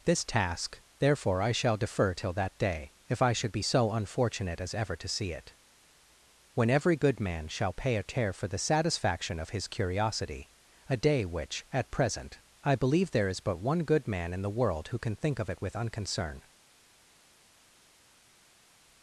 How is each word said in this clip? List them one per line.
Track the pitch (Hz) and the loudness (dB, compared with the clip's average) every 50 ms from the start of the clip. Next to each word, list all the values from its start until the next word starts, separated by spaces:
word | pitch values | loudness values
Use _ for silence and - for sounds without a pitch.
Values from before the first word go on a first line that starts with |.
| _ | _
This | 165 170 - - | 4 2 2 0
task, | - - 117 98 87 85 - - - - - - - _ | 0 0 2 2 2 -2 -4 -6 -8 -10 -16 -20 -20 _
therefore, | _ 143 139 147 - - 104 92 92 98 | _ 2 2 2 2 2 0 2 2 2
I | 120 | 2
shall | 117 - - 123 107 | 0 2 2 2 2
defer | 101 113 - - - 120 95 90 | 0 -2 -4 2 2 2 2 2
till | - - 98 87 | -2 -4 -4 -2
that | 101 95 95 - | 0 -2 -2 -2
day | _ 117 98 85 78 71 - - _ _ - | _ -2 0 0 -4 -8 -12 -18 _ _ -6
(if | 127 - | 0 2
I | 135 123 117 | 4 2 4
should | - - 107 | 2 -2 -2
be | - 110 | -2 -2
so | 95 - - 135 117 107 | -2 2 4 4 4 4
unfortunate | 104 113 101 - - - 127 110 - - 101 90 82 - | 2 0 -2 -2 0 0 0 0 0 -2 -4 -4 -4 -4
as | 92 87 - | -6 -6 -2
ever | 123 113 - 87 | -4 -2 -2 -4
to | - - | -6 -4
see | 98 - - 110 90 | -6 -4 -4 -4 -4
it) | 78 67 - - - _ _ _ _ _ _ _ _ _ _ _ - _ _ _ _ _ _ _ _ | -4 -8 -12 -16 -20 _ _ _ _ _ _ _ _ _ _ _ -20 _ _ _ _ _ _ _ _
when | 127 117 113 | 2 4 4
every | 131 151 - 185 170 | 4 4 4 4 4
good | 135 - 139 120 - | 6 4 2 4 2
man | 107 92 85 80 78 | -2 -2 -2 -4 -6
shall | 80 - - 107 95 - | -6 -4 -2 -2 -2 -2
pay | - - 135 120 | 0 0 0 0
a | 104 95 | 0 -2
tear | - - 135 117 98 | -2 -2 0 0 0
for | 92 - - | 0 -2 -4
the | 95 - 92 | -4 -4 -4
satisfaction | - - 156 156 160 170 - - - 104 87 - - - 90 80 | 0 2 2 2 2 0 -2 0 0 0 0 0 -4 -6 -4 -6
of | 82 - | -6 -4
his | - 101 - | -4 -6 -6
curiosity; | - - - 101 90 90 98 107 110 - - 95 80 76 67 82 _ - _ _ _ _ - - | -6 -4 -2 -2 0 0 0 0 0 0 -4 -6 -6 -8 -12 -12 _ -20 _ _ _ _ -20 -4
a | - 139 | -4 -2
day | 110 - 151 151 131 101 | 2 4 2 4 4 0
which, | 87 85 82 71 - - - - - - | -2 -2 -4 -4 -4 -8 -10 -10 -4 -4
at | 135 113 _ | -4 -4 _
present, | - - 135 - - - 131 131 - - - _ _ - - | 0 0 0 0 0 -4 -10 -14 -16 -18 -20 _ _ -4 0
I | 147 135 | 0 2
believe, | 120 139 131 147 175 190 165 | 2 4 4 4 4 2 2
there | - 120 101 95 | 2 2 2 2
is | 92 - | 0 -2
but | - 107 92 | -2 -2 -2
one | 82 98 131 156 175 160 | -2 -2 0 0 0 2
good | - 156 156 131 | 4 2 2 4
man | - 101 90 85 85 90 | 0 -2 -2 -2 -2 -2
in | 92 95 | -2 -2
the | 101 104 | -2 0
world | 117 127 104 82 78 76 - | 2 2 2 0 -2 -4 -6
who | - 117 | -8 -4
can | - 117 101 | -4 -4 -4
think | - - 156 139 - | -2 -2 -2 -2 -2
of | 110 - | -4 -4
it | 90 - 104 | -4 -4 -6
with | 92 - | -6 -4
unconcern. | 104 117 113 - 113 98 - - - 90 76 69 - - - _ _ _ _ _ _ _ _ _ _ _ _ _ - _ _ _ _ _ _ _ _ _ _ _ _ _ _ _ _ _ _ _ _ _ _ _ _ _ _ _ _ _ _ _ _ _ _ _ _ | -4 -6 -4 -4 -6 -6 -4 -4 -4 -4 -4 -6 -12 -16 -20 _ _ _ _ _ _ _ _ _ _ _ _ _ -20 _ _ _ _ _ _ _ _ _ _ _ _ _ _ _ _ _ _ _ _ _ _ _ _ _ _ _ _ _ _ _ _ _ _ _ _